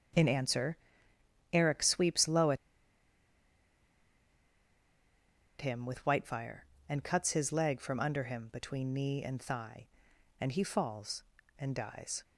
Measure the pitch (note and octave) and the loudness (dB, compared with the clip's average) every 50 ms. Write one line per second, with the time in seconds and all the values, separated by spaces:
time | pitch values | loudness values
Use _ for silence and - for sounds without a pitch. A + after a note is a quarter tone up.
0 | _ _ - E3+ D#3+ C3+ C3 C3+ C3 - - B2 B2 D3+ E3 _ _ _ _ _ | _ _ 4 4 6 6 4 2 0 0 0 0 -2 -2 -4 _ _ _ _ _
1 | _ _ _ _ _ _ _ _ _ _ - E3+ E3+ D#3+ C#3+ - - - - - | _ _ _ _ _ _ _ _ _ _ 4 6 6 6 4 4 2 2 4 4
2 | F3+ E3+ - - - D#3+ D#3+ E3 E3 D3+ C3+ - _ _ _ _ _ _ _ _ | 2 2 4 2 2 4 6 6 6 6 4 0 _ _ _ _ _ _ _ _
3 | _ _ _ _ _ _ _ _ _ _ _ _ _ _ _ _ _ _ _ _ | _ _ _ _ _ _ _ _ _ _ _ _ _ _ _ _ _ _ _ _
4 | _ _ _ _ _ _ _ _ _ _ _ _ _ _ _ _ _ _ _ _ | _ _ _ _ _ _ _ _ _ _ _ _ _ _ _ _ _ _ _ _
5 | _ _ _ _ _ _ _ _ _ _ _ - - C#3 A#2+ A#2+ B2 B2+ B2+ - | _ _ _ _ _ _ _ _ _ _ _ -6 -4 -4 -4 -4 -4 -6 -8 -2
6 | - D3 C#3+ - - - B2+ A#2 A#2 A#2 A2+ - - _ - - _ - D3 C#3+ | 0 0 0 0 0 -4 -8 -6 -6 -8 -12 -14 -18 _ -20 -20 _ -4 -4 -4
7 | - - F3+ F3+ - - - D#3+ C#3+ - D3+ D#3 D#3+ D3+ C3+ B2 - - C3+ A#2+ | 0 2 0 2 2 2 0 0 0 2 0 2 2 0 0 -2 -4 -4 -2 -2
8 | A#2+ D3 D3 C#3+ B2+ A#2+ B2+ A#2 A2+ A2+ - B2 - - C#3 C3+ C3 C3 C3 C#3 | 0 -2 -2 -2 -4 -4 -6 -8 -8 -10 -10 -12 -8 -6 -4 -4 -2 -2 -2 -2
9 | C#3 C#3 C#3 C#3 - B2+ C3 A#2+ - - C3+ A#2+ A2+ G#2+ - - A#2 _ _ _ | -2 -2 -2 -4 -4 -6 -6 -8 -6 -6 -6 -6 -6 -10 -14 -18 -20 _ _ _
10 | _ _ _ _ _ _ _ _ - C3+ B2+ F3 G3+ - - G#3+ E3+ A#2+ G#2+ G#2+ | _ _ _ _ _ _ _ _ -4 -2 0 -2 -2 0 0 0 0 0 -4 -8
11 | G#2 - - - _ _ _ - _ _ _ - C#3+ C3+ C3 B2 A2 G#2+ - - | -10 -10 -10 -10 _ _ _ -20 _ _ _ -6 -6 -4 -4 -4 -6 -6 -10 -14
12 | - - - - - _ _ | -10 -8 -10 -10 -10 _ _